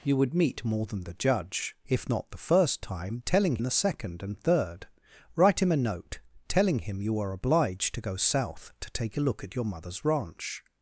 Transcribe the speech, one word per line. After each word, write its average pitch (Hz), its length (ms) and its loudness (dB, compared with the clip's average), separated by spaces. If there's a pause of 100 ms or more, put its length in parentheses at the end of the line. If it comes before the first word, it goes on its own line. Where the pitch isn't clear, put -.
You 139 140 2
would 135 160 4
meet 165 320 2
more 110 220 0
than 104 140 -4
the 87 120 -8
judge; 104 640 -2 (100)
if - 240 0
not - 220 0
the 90 60 -10
first - 440 2
time, 95 440 -6
telling 185 380 4
the 127 80 -2
second 90 520 -2
and 101 160 -6
third. 120 480 0 (500)
Write 185 260 4
him 180 100 4
a 160 40 4
note, 110 440 -2 (280)
telling 180 320 2
him 98 220 -4
you 107 160 0
are 101 140 -2
obliged 127 640 0
to 113 80 -6
go 95 140 -4
south - 640 -2
to - 100 -10
take 113 260 -4
a 151 60 0
look 139 200 0
at 95 140 -10
your 123 80 -2
mother's 90 400 -6
ranch. 147 600 -2 (180)